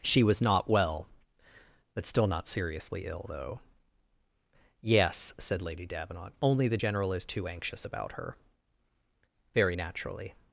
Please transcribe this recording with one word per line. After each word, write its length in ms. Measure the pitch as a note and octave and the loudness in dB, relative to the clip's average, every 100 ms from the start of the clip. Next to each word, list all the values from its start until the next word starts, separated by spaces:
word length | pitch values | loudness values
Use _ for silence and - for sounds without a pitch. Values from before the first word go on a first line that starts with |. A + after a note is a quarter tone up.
"She 220 | - C3+ | 6 6
was 180 | G#2+ G#2 | 6 4
not 280 | A#2 F#2+ - | 4 4 4
well, 380 | G#2+ F2 D#2 - - _ _ _ - - _ _ | 4 4 -2 -10 -20 _ _ _ -20 -20 _ _
but 120 | - | -6
still 220 | - - G#2 | 0 2 2
not 200 | E2+ - | 2 0
seriously 580 | - F2 D#2 - - | 0 -2 -6 -8 -8
ill, 200 | E2+ E2+ - | -6 -8 -8
though" 340 | D2+ C2 A#2+ - _ _ _ _ _ _ _ _ _ _ _ | -8 -8 -10 -14 _ _ _ _ _ _ _ _ _ _ _
"Yes," 520 | A2 A2 F2 - - - | 2 4 4 0 -4 -4
said 240 | - F2 | -4 -2
Lady 240 | E2+ E2 | -4 -8
Davenant; 480 | F2+ D#2+ E2 F2+ F#2 - | -8 -10 -8 -12 -14 0
"only 260 | C#3 C3+ B2+ | 2 4 2
the 100 | |
general 380 | A2 G#2+ G#2 G2 | 2 0 0 -2
is 120 | F#2 | -2
too 220 | - - F2 | -4 -4 -6
anxious 400 | E2+ - - | -6 -8 -8
about 280 | - - - | -8 -6 -8
her 240 | - G1+ - _ _ _ _ _ _ _ _ _ _ _ | -8 -10 -14 _ _ _ _ _ _ _ _ _ _ _
very 220 | A#2 F#2+ | 2 2
naturally. 600 | F2 E2 - - F#2 G2 - _ | 0 -6 -8 -10 -10 -12 -16 _